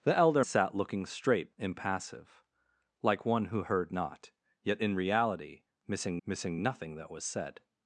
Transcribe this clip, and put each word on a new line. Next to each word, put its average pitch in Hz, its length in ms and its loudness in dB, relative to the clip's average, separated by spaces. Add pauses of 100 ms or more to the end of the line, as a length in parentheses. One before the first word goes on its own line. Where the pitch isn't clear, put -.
The 156 140 4
elder 151 260 6
sat 101 320 2
looking 98 320 -2
straight - 520 0
impassive, - 840 -6 (580)
like 104 240 2
one 113 200 2
who 95 180 -2
heard 92 280 0
not, 82 380 -4 (320)
yet 101 180 0
in 104 140 0
reality 92 680 0 (260)
missing 95 380 -4
missing 90 360 -4
nothing 85 360 -4
that 78 140 -14
was 80 140 -12
said. 73 360 -8 (240)